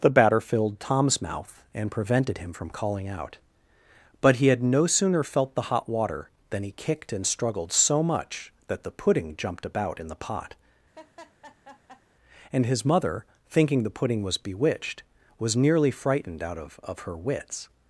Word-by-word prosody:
The - - +7
batter 110 -4 +7
filled 110 -3 -1
Tom's 135 0 +2
mouth, - - -9
and 105 -1 -4
prevented 125 +3 0
him 85 0 -11
from 80 - -11
calling 100 -3 -4
out, 95 -5 -9 0.8
but 135 -2 +7
he 135 - +4
had 125 -2 +5
no 135 +7 +4
sooner 175 -2 +4
felt 135 -1 -1
the - - -3
hot 120 -2 -1
water, 110 -2 -3 0.2
than 100 -2 -5
he 100 - -8
kicked 155 +9 -5
and 95 - -5
struggled 100 -3 -1
so 150 0 +6
much 160 -1 -3
that - - -6
the - - -9
pudding 80 -1 0
jumped - - -7
about - - -4
in 80 - -11
the 80 - -11
pot, - - -9 2.0
and 130 -3 +1
his 125 -3 0
mother, 170 +6 +1 0.2
thinking 150 -8 +3
the 110 - -3
pudding 120 -2 -2
was 90 -2 0
bewitched, 95 -1 -2 0.3
was 115 0 0
nearly 145 +1 +4
frightened 125 - -2
out 85 0 -7
of - - -15
of - - -10
her 85 - -10
wits. 80 - -6
120 Hz, 170 wpm, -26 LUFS, 100-135 Hz, 2.0 s, The